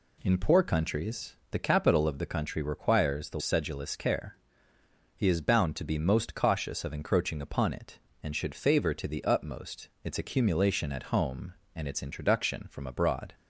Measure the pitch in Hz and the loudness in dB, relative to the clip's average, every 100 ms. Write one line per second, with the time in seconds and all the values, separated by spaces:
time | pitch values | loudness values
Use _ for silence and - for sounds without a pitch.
0 | _ _ 90 92 - 180 185 85 80 73 | _ _ 2 2 6 4 6 0 2 -2
1 | 92 117 - - _ - - 180 170 82 | -4 -6 -12 -18 _ -4 2 4 6 4
2 | 78 69 82 82 76 80 73 73 - 113 | 2 -2 -4 -2 -2 -2 -4 -2 2 4
3 | 78 71 - - - 85 78 71 73 - | 4 0 -4 -6 -2 -2 -2 -6 -8 -4
4 | 127 85 - - _ _ _ _ _ _ | -2 -2 -4 -18 _ _ _ _ _ _
5 | _ _ 95 85 76 117 85 76 76 78 | _ _ 2 2 2 2 2 -2 -4 0
6 | 82 110 - - 117 95 - - 78 73 | 4 2 2 0 2 2 -2 -6 -6 -6
7 | 76 95 - 76 71 - 101 65 - - | 2 2 2 -6 -4 0 0 -2 -12 -20
8 | _ _ 78 76 73 - 139 156 85 73 | _ _ -6 -4 -4 0 2 2 2 -2
9 | 76 76 - 120 78 64 - - - _ | -4 -4 0 0 -2 -10 -10 -14 -16 _
10 | 85 - - 135 117 82 101 - 73 67 | -6 -6 -2 0 2 4 2 2 -4 -6
11 | - 107 73 65 - - _ 82 73 - | -2 0 0 -4 -10 -14 _ -6 -6 -4
12 | 69 - 76 110 - - - - 67 64 | -8 -2 0 2 0 -6 -10 -10 -8 0
13 | 85 65 - - | 2 2 -6 -16